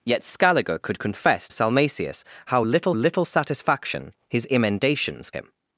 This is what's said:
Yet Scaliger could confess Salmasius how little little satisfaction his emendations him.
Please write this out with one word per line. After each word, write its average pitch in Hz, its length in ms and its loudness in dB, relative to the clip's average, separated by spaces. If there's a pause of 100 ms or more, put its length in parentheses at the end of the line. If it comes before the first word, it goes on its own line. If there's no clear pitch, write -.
Yet 117 220 0
Scaliger 147 540 2
could - 180 -4
confess 107 540 0
Salmasius 113 760 0 (220)
how 127 160 2
little 147 340 2
little 165 340 2
satisfaction 143 880 -2 (160)
his 120 220 0
emendations 110 800 0
him. - 200 -12 (280)